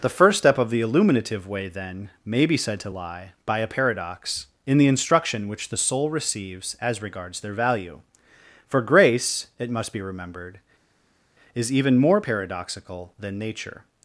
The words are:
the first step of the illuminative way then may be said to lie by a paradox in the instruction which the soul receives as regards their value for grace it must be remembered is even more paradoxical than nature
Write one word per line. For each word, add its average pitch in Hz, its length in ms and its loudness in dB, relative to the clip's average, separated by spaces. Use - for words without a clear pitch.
the 127 80 0
first 196 300 4
step 139 180 6
of 117 140 0
the 117 100 2
illuminative 113 640 2
way 98 200 -6
then 95 420 -10
may 120 220 2
be 160 100 2
said 107 220 -4
to 104 100 -10
lie 92 440 -10
by 110 140 -2
a 110 100 -2
paradox 98 760 -4
in 135 120 4
the 143 100 8
instruction 127 640 0
which - 180 -10
the 117 80 -6
soul 139 340 -2
receives 95 680 -6
as 117 220 -4
regards 90 400 -10
their 104 100 -8
value 101 480 -2
for 135 140 0
grace 123 680 4
it 120 120 -6
must 117 220 -4
be 104 100 -6
remembered 90 600 -12
is 120 180 -2
even 135 240 6
more 160 240 6
paradoxical 92 1000 -6
than 98 180 -6
nature 110 460 -10